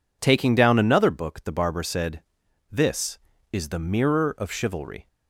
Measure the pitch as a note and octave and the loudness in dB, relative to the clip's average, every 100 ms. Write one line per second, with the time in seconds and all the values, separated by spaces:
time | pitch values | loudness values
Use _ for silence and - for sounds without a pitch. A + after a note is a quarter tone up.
0 | _ _ - C3 C3 A#2+ A#2+ A#2 G#2+ D#3+ | _ _ 2 4 4 6 6 6 4 4
1 | G3+ D#2 D#2+ - - E2+ F2 E2 E2 F2+ | 2 0 -8 -8 -8 -2 -2 -2 -4 -4
2 | E2+ D#2+ _ _ _ _ _ G2 D3 - | -4 -6 _ _ _ _ _ -2 -2 -2
3 | - - _ _ _ G2+ D#2 E2+ E2 G#2+ | -10 -10 _ _ _ -8 -6 -6 -4 0
4 | C#3 D3+ D#3 - G2 - A2+ F2 C2 G1+ | 0 0 -2 -6 -8 -6 -6 -6 -10 -14
5 | _ _ | _ _